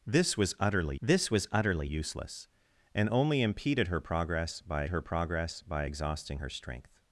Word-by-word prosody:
This 175 +1 +4
was 100 -5 +2
utterly 90 -9 +1
this 180 -1 +4
was 105 -5 +2
utterly 95 -9 +2
useless, 75 +1 -6 0.5
and 105 +1 +3
only 135 +2 +4
impeded 115 +3 +2
her 90 -2 -1
progress 85 0 -2
by 75 -1 -3
her 85 -2 -2
progress 85 0 -2
by 75 -1 -4
exhausting 75 0 -5
her 70 -3 -7
strength. 65 0 -11
85 Hz, 160 wpm, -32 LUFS, 75-105 Hz, 0.5 s, This